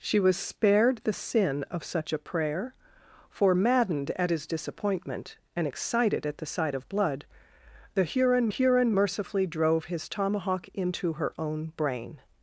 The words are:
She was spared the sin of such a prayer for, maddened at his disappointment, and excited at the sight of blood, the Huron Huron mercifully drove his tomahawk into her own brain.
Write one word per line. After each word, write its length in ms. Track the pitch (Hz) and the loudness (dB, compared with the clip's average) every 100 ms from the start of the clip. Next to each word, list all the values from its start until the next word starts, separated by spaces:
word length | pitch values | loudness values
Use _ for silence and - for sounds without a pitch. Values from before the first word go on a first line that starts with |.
She 160 | - 214 | 2 4
was 160 | 185 | 4
spared 640 | 180 - - 208 208 240 240 | 2 -6 0 4 6 4 2
the 100 | - | -4
sin 500 | 208 - 226 180 139 - | -6 0 2 2 0 -4
of 140 | 175 | -6
such 280 | - 165 - | -4 -4 -2
a 60 | 151 | -6
prayer 560 | - 165 151 156 254 _ _ - - - - | -4 -2 -2 -2 -6 _ _ -20 -20 -20 -20
for, 240 | - 196 | 2 4
maddened 560 | 180 220 254 202 147 143 | 4 4 2 2 -2 -2
at 160 | - 175 | -2 0
his 160 | 165 - | -2 -2
disappointment, 920 | 160 - - 208 190 - 104 - - _ | -6 -6 -4 -2 -2 -4 -8 -8 -18 _
and 120 | - 156 | -4 -4
excited 580 | - - 233 233 139 | -4 -4 0 0 0
at 140 | 147 - | -4 -6
the 80 | 151 | -8
sight 260 | - 156 | -4 -2
of 160 | 135 - | -4 -4
blood, 360 | 196 180 143 - - - - - - - | -2 0 -2 -10 -20 -20 -20 -20 -20 -4
the 100 | - | -2
Huron 460 | 170 254 254 247 226 | 0 2 2 2 0
Huron 460 | - 254 254 240 | 2 4 4 4
mercifully 540 | 196 202 - 196 196 190 | 2 2 0 -2 0 0
drove 400 | 156 160 165 160 | 2 2 2 0
his 200 | 170 - | -8 -6
tomahawk 640 | - 196 208 180 185 - | -2 0 0 -2 -4 -4
into 400 | - 180 180 175 | -4 -2 0 -2
her 180 | 156 156 - | 0 -4 -2
own 340 | 156 156 156 - | -4 -4 -6 -2
brain. 420 | 147 123 110 147 _ _ | -2 -2 -8 -14 _ _